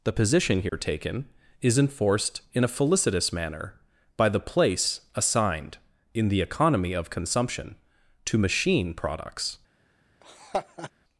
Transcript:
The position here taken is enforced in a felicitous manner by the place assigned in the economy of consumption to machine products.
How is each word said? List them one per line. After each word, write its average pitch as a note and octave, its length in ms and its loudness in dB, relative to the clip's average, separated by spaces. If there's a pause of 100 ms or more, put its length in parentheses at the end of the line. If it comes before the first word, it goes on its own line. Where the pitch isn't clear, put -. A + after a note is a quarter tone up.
The A2+ 100 -2
position A2+ 500 2
here F#2 180 -4
taken F2 500 -4 (340)
is B2 180 4
enforced G#2+ 600 2 (100)
in B2 140 2
a - 80 -4
felicitous C#3+ 580 0
manner E2 480 -8 (380)
by A2 100 4
the G2+ 140 0
place - 600 0 (140)
assigned G2 640 -2 (360)
in A2 140 2
the G2 140 4
economy G2+ 500 2
of F2 180 -4
consumption - 680 -4 (500)
to A#2 120 0
machine G2+ 560 2
products. - 640 -8 (1600)